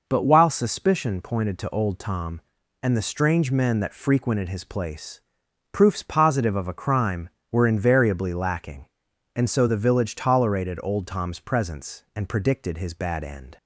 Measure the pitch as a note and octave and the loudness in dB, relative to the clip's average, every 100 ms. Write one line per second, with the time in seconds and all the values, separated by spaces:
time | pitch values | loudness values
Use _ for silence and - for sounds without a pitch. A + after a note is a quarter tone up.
0 | _ B2+ A#2 D#3 E3 - A#2+ - F#3 F#3 | _ 0 6 6 6 2 -4 0 0 0
1 | A#2+ F#2+ - A2+ G#2+ F2+ A2 G#2+ G#2+ F#2 | -2 -4 -4 -2 -2 -2 -4 -2 -2 -2
2 | - F#2 E2+ E2 _ _ _ _ B2+ A#2 | -4 -4 -4 -8 _ _ _ _ -2 0
3 | - - D3+ E3 C#3 C3 B2+ A2 G2 - | -2 0 2 2 2 0 2 0 -2 -4
4 | - C#3 - G#2+ F2+ F#2+ - G#2 E2+ D2+ | 0 2 2 -2 -2 -6 -8 -6 -6 -8
5 | - - _ _ _ _ _ - G3+ - | -14 -18 _ _ _ _ _ 4 4 4
6 | - D#3 D#3 C#3 A2+ G2 F2+ F2 - C3 | -4 2 2 4 0 0 -4 -6 0 0
7 | A2 F2 E2+ _ _ A#2 A#2 A2 A#2 C3 | 0 -4 -8 _ _ 2 2 4 4 4
8 | A2+ F2 F#2 F2 F#2 F2 - C#2+ D2 _ | 4 2 -2 -2 -2 -4 -8 -16 -18 _
9 | _ _ _ - A#2+ - A#2+ A2 A#2 B2 | _ _ _ -2 0 2 2 2 2 2
10 | A2+ - B2+ B2+ A#2 G2 F2+ E2+ F#2+ G#2 | 0 -2 0 2 2 0 -2 -6 -4 -4
11 | F#2 F#2 F2+ E2+ - B2 F2+ D2 - - | -4 -4 -4 -6 -2 -2 -2 -8 -12 -16
12 | _ - G2 A2 F#2+ C3+ - D#2+ F2+ E2 | _ -10 -4 -2 0 -2 -4 -6 -8 -6
13 | F2+ E2 D2 C#2+ C2+ - | -4 -4 -8 -12 -16 -20